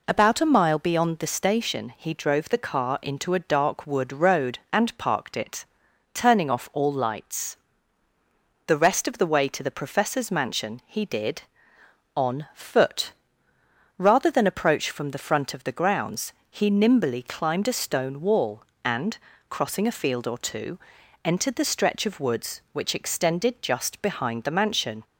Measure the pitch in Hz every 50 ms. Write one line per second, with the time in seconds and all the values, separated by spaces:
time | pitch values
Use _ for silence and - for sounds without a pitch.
0 | _ - 180 - 208 214 240 - 320 320 277 214 175 160 156 151 - 180 170 165
1 | 165 165 165 160 - - - - - 185 214 233 226 - - 117 107 120 - _
2 | - 160 160 - - 151 143 147 151 - - 233 - - - 139 123 123 135 -
3 | - - 139 139 - 180 180 185 170 - 156 143 143 151 - - - 151 143 135
4 | 131 123 139 139 165 190 185 156 131 123 120 - _ _ - 214 233 226 - -
5 | - 127 110 - - - - 120 107 - - - - _ _ _ _ _ _ _
6 | _ _ _ - - 240 233 208 165 135 123 123 - - _ 147 143 147 143 135
7 | 123 113 107 92 _ _ - - - - - _ _ _ _ _ _ _ _ _
8 | _ _ _ _ _ _ _ _ _ _ _ _ _ - 165 143 160 180 185 -
9 | - 294 247 - 196 160 156 143 139 135 - - - 143 _ - 156 - - 202
10 | 208 - - 262 233 - 190 156 131 110 - - - 110 110 131 _ _ - 214
11 | 214 - - 107 107 117 - - - _ _ _ _ _ _ _ - _ _ _
12 | _ _ _ 147 131 123 123 147 151 - _ - - - - 240 165 - - -
13 | - - - _ _ _ _ _ _ _ _ _ _ _ _ _ _ _ _ -
14 | 185 202 220 269 - 349 269 269 214 185 - - - 170 151 - - - - -
15 | 147 143 135 139 - - 160 147 139 - - 131 _ 135 123 - 165 196 202 151
16 | 107 107 104 - - - _ _ _ _ _ - 208 208 202 202 214 233 262 240
17 | 180 139 120 123 123 - - - 170 156 160 185 208 254 247 - - - - 135
18 | 131 135 139 143 160 196 220 196 131 107 104 110 _ _ _ _ - 123 117 117
19 | 151 214 220 - _ - - _ _ _ - - 147 - - - 202 240 - -
20 | - 143 123 123 120 120 117 - - - - 110 110 - 170 - - - - -
21 | - _ _ _ _ 160 170 185 - 269 240 - 294 - - - 202 175 - -
22 | - 220 185 - 143 123 117 110 - - - - _ _ _ 147 - - - -
23 | - - - - - 165 165 175 226 247 247 _ - - 127 123 - - - _
24 | - 202 - - 135 117 117 117 113 143 156 185 - 104 - - - 123 107 110
25 | - _ _